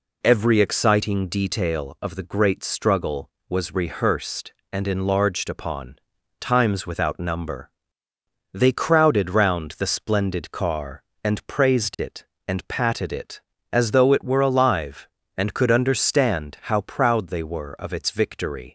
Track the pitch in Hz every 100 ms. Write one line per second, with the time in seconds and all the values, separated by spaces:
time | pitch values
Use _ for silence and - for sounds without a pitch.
0 | _ _ - 117 113 107 101 - 113 107
1 | 107 101 92 101 98 - 87 80 69 73
2 | 98 85 87 101 101 - - - 110 95
3 | 80 71 67 _ _ 92 87 92 87 -
4 | 113 76 - - - _ _ 98 98 95
5 | 95 98 101 90 - 80 85 71 64 -
6 | _ _ _ _ - 123 113 98 - 85
7 | 80 - 87 85 80 65 65 _ _ _
8 | _ _ _ _ _ 98 127 - - 160
9 | 156 110 87 101 101 87 78 - - -
10 | - 104 98 87 - - 92 78 71 69
11 | _ _ 107 107 - - 135 127 98 -
12 | 69 - _ _ - 92 - - 120 113
13 | 87 73 - - _ _ _ 120 113 131
14 | 131 139 120 135 139 131 131 90 73 -
15 | - _ _ - 101 - 120 117 127 131
16 | - 147 127 85 73 - - 107 - -
17 | 127 117 90 87 80 82 73 - 87 87
18 | - - 107 - 82 69 64